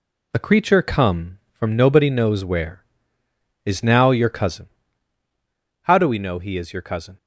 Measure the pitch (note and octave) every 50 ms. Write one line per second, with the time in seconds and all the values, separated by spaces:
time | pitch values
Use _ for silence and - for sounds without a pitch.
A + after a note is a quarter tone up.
0 | _ _ _ _ _ _ - - - - G#3 G#3+ - - G3+ F#3+ - - - -
1 | C3 G#2 F2 E2+ E2+ F2 F#2 - _ _ _ _ A#2 A2+ A2 A2+ B2+ C3+ C#3 D#3
2 | C#3+ C#3+ C3+ A#2+ A2+ G#2+ G#2+ G2 F#2+ F2 F2+ E2+ D#2+ E2 E2 _ _ _ _ _
3 | _ _ _ _ _ _ _ _ _ _ _ _ _ G#2 G2 - - A2+ A#2 B2
4 | B2+ C3 C3 A#2 A#2 A2+ - - G#2+ F#2 - - - _ _ _ _ _ _ _
5 | _ _ _ _ _ _ _ _ _ _ _ _ _ _ _ _ _ - F3 F#3+
6 | F3+ D3 A#2 G#2 G2 F#2+ F2+ F2+ F2+ G#2 F#2+ F2+ E2+ - - F#2 - - F#2+ F2
7 | - - F#2+ _ _